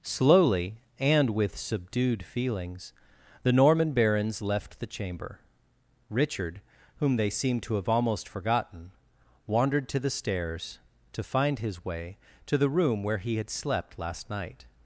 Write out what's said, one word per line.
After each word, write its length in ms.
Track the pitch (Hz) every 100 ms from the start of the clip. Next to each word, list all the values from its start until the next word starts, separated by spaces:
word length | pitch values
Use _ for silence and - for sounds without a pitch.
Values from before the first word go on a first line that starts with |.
Slowly, 720 | - - 131 185 160 92 90 110 _ _
and 300 | 135 156 131
with 260 | 107 101
subdued 680 | - - 104 90 123 127 110
feelings, 680 | - 123 127 101 90 90 - _ _ _ - -
the 100 | 127
Norman 400 | 127 139 160 160
Barons 480 | 123 110 107 107 110
left 380 | 101 104 - -
the 80 | 113
chamber; 540 | - 95 85 90 - _ _ _ _ _ _ _
Richard, 520 | 107 147 - 85 95 _ _ _ -
whom 200 | 143 120
they 120 | 107
seemed 320 | - 131 120
to 120 | -
have 120 | 107 95
almost 400 | 117 120 107 -
forgotten, 680 | 98 101 117 - 85 87 _ _ _ _ _
wandered 420 | - 107 135 143 131
to 100 | 139
the 100 | 135
stairs, 680 | - - 92 85 82 - - _ _ _
to 80 | -
find 380 | 101 131 143 139
his 260 | 110 87
way 320 | 92 82 85 92 _ - -
to 100 | 143
the 120 | 139
room 340 | 156 165 107
where 160 | 101 107
he 160 | 107
had 160 | 110 107
slept 480 | - 147 120 - -
last 280 | 85 82 -
night. 380 | 104 90 - - _